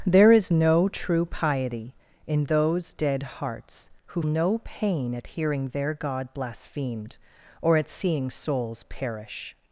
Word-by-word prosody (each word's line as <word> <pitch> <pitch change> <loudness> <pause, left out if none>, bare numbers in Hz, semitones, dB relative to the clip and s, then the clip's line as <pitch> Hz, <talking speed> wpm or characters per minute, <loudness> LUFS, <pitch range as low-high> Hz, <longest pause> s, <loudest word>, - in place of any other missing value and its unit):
There 195 +4 +9
is 220 -5 +7
no 165 +2 +5
true 170 -3 0
piety 130 -7 -2 0.3
in 150 -1 +1
those 155 +4 +1
dead 140 -3 -1
hearts 135 -3 -8 0.2
who 170 - -4
no 165 +9 +1
pain 155 - -2
at 120 - -8
hearing 150 -4 -2
their 140 +4 -2
God 130 -4 -5
blasphemed 120 -3 -6 0.4
or 165 0 +5
at 155 - +1
seeing 155 -8 0
souls 120 -6 -4
perish. 115 -4 -8
150 Hz, 135 wpm, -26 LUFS, 130-165 Hz, 0.4 s, There